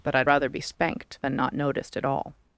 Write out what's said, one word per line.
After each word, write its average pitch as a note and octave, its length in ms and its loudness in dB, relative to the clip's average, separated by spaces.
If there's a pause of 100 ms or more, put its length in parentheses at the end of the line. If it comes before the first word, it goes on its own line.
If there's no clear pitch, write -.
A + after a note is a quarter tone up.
"But C#3 120 -2
I'd C3 160 4
rather C#3+ 240 4
be C#3 100 -6
spanked - 640 -4
than C#3 140 -2
not - 180 0
noticed C#3+ 420 -2
at - 80 -2
all." C3+ 300 -2 (240)